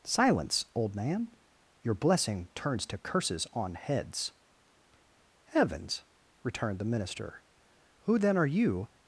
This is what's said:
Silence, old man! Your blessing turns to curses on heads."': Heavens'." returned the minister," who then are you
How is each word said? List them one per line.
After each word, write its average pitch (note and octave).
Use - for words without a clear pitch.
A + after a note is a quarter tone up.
Silence, G#3+
old G#2+
man! E3
Your A#2
blessing G#2+
turns C3
to -
curses -
on F#2
heads."': -
Heavens'." G2+
returned A2
the G2
minister," -
who A3+
then G3+
are D#3+
you C#3